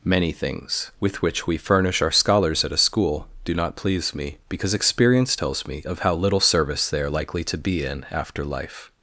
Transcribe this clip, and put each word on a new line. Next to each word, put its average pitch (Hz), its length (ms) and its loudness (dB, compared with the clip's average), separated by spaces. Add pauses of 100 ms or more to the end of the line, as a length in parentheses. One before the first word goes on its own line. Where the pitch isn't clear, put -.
Many 90 280 2
things, - 680 -6
with - 220 -2
which - 240 -2
we 85 120 0
furnish 92 440 2
our 80 100 2
scholars 92 540 2
at 76 60 -6
a 80 60 0
school, 76 500 0 (180)
do 87 80 -2
not 85 220 -2
please 95 400 -2
me; 71 220 -6 (120)
because 92 240 -2
experience 127 600 4
tells - 340 -4
me 69 180 -6
of 85 140 -4
how 90 160 2
little 98 240 2
service 73 500 2
they 73 120 0
are 71 80 0
likely 78 340 -2
to - 140 -4
be 80 260 0
in 67 260 -6
after 78 360 -4
life. - 460 -8 (120)